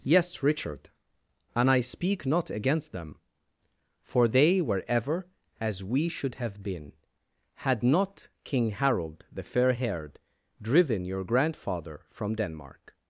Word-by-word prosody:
"Yes, 175 +4 +4
Richard, 140 - -1 0.7
and 120 +2 +4
I 130 -1 +6
speak 175 +9 -1
not 160 +6 +1
against 135 +9 -1
them, 80 -5 -10 0.8
for 125 -2 +3
they 150 +11 +5
were 100 - 0
ever 145 - 0 0.3
as 105 -4 -2
we 135 - 0
should 135 -6 -4
have 105 -5 -6
been, 90 -8 -7 0.6
had 125 -3 0
not 190 +10 +2 0.2
King 120 -5 +1
Harold 100 - -1
the - - -8
fair 125 +1 +3
haired 100 - -4 0.4
driven 120 - +3
your 95 +1 -4
grandfather 95 - -1
from 105 +1 -4
Denmark. 80 -10 -7
120 Hz, 135 wpm, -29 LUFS, 95-145 Hz, 0.8 s, I